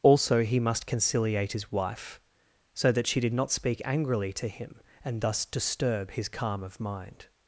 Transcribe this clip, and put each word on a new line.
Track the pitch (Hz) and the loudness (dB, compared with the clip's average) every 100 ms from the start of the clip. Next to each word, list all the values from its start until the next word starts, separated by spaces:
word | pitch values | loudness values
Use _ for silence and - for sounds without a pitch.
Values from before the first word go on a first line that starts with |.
Also | 143 143 - 117 | 10 8 6 2
he | 110 123 | 4 2
must | 117 113 - | 2 -2 -2
conciliate | 120 - 120 110 104 101 | -2 0 2 2 0 -2
his | 107 98 | -4 -4
wife, | 101 95 110 - - _ _ _ _ _ | -2 -2 -6 -14 -16 _ _ _ _ _
so | - 131 | 0 2
that | 120 113 | 2 0
she | 127 | 0
did | 117 | 0
not | 120 135 | 0 -2
speak | - 127 117 | -2 -2 -2
angrily | 131 143 143 117 98 | -2 -2 0 0 -2
to | - 113 | -4 -8
him, | - 113 - - - | -8 -14 -14 -20 -12
and | 135 113 | -6 -2
thus | 110 110 | -2 -2
disturb | - 123 - - 131 107 95 | -4 -4 -4 0 0 0 -2
his | - 104 | -6 -6
calm | - 113 101 | -4 -4 -4
of | 92 - | -6 -8
mind. | 107 98 92 90 - _ | -6 -6 -10 -16 -20 _